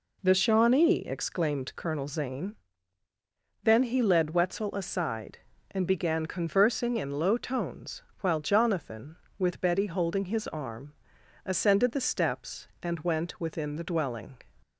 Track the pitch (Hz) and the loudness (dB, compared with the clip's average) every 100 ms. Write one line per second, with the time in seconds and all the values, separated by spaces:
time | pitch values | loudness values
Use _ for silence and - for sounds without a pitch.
0 | _ _ 185 185 - 220 233 262 320 156 | _ _ 2 2 4 4 6 6 4 2
1 | - 135 - - 156 143 131 - 170 156 | 0 -6 -4 -2 0 0 -4 -6 -4 -4
2 | 143 151 135 131 190 - _ _ _ _ | -4 -4 -4 -4 -6 -10 _ _ _ _
3 | _ _ _ _ _ _ 233 226 247 254 | _ _ _ _ _ _ 4 4 4 2
4 | 220 170 156 170 175 - 208 202 - - | 4 4 4 0 0 -2 -4 -4 -4 -4
5 | 156 113 101 - _ _ _ 190 175 190 | -2 -4 -8 -16 _ _ _ -4 0 0
6 | 165 160 160 - 165 - 285 - 240 233 | 0 0 -2 -4 0 4 4 2 -4 -2
7 | 139 143 175 240 - 247 151 - - - | -4 -2 0 -2 -2 -4 -4 -8 -14 -16
8 | _ _ 190 156 147 202 233 190 - 110 | _ _ -2 -2 2 2 4 0 -4 -12
9 | 135 170 _ _ 180 175 180 175 202 175 | -12 -16 _ _ -2 0 0 0 0 0
10 | 170 196 180 220 - 156 131 113 147 _ | 0 -2 -2 -4 -4 -6 -6 -8 -12 _
11 | _ _ _ - - 180 214 196 240 262 | _ _ _ -12 -4 0 4 4 2 0
12 | - - 156 127 - - - _ 170 170 | -4 0 0 0 -8 -16 -18 _ -4 -2
13 | 170 160 170 - 165 160 151 151 165 165 | 0 0 -2 -4 -4 -4 -4 -6 -2 -2
14 | 139 117 104 131 - - _ | 0 -4 -10 -16 -20 -20 _